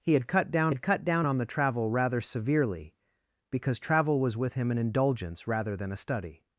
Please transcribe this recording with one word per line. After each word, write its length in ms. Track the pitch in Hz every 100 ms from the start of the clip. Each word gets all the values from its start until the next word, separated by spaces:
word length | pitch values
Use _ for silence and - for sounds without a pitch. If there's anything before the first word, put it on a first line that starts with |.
He 120 | -
had 140 | 147 123
cut 220 | 190 -
down 220 | 160 160
had 140 | 135
cut 200 | - 196
down 200 | 170 170
on 140 | 151 135
the 80 | 117
travel 440 | - 139 120 110
rather 300 | 123 127 120
severely, 720 | - 120 110 151 127 85 78 _ _ _ _ _ _
because 280 | 131 143 120
travel 420 | - 160 151 143
was 160 | 131 110
with 180 | 127
him 160 | 135 123
an 80 | 117
indulgence 680 | 117 131 139 123 87 82 -
rather 300 | 110 107 98
than 160 | 98
a 40 |
study. 500 | 98 - 120 87 78 _